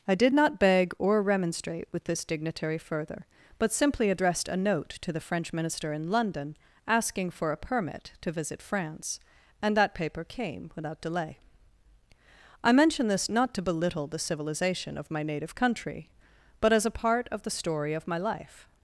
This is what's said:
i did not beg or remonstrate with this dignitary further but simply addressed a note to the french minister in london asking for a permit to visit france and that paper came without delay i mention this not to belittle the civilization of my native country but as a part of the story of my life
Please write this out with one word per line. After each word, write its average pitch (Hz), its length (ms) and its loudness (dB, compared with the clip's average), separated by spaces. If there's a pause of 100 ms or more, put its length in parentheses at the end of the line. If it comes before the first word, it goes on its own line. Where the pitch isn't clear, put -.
i 196 80 4
did 240 180 6
not 294 280 4
beg 185 380 6
or 202 240 4
remonstrate 175 680 -2
with 175 140 -6
this 170 180 -2
dignitary 160 540 -4
further - 480 -6 (320)
but - 160 2
simply 269 360 4
addressed 180 380 2
a - 80 -4
note 190 340 0 (120)
to 175 100 -6
the 160 80 -4
french 170 320 -4
minister 165 400 -4
in 156 180 -4
london 175 460 -2 (320)
asking 214 440 0
for 156 200 -2
a 156 60 -4
permit - 640 -6
to 175 100 -4
visit 156 300 -6
france - 580 -6 (420)
and 214 140 2
that 202 180 4
paper 165 300 -4
came 165 520 -8
without 156 260 -8
delay 160 360 -4 (1300)
i 233 80 4
mention 285 360 6
this 196 220 0
not 240 240 0
to 196 80 -4
belittle 170 460 0
the 156 120 -8
civilization 151 760 -4
of 147 140 -10
my 156 100 -4
native 151 320 -6
country 185 560 -2 (520)
but 220 120 6
as 214 120 4
a 220 60 0
part 233 400 0
of 208 120 -8
the 214 80 -6
story 151 420 -2
of 160 140 -4
my 170 100 -2
life - 520 -8 (140)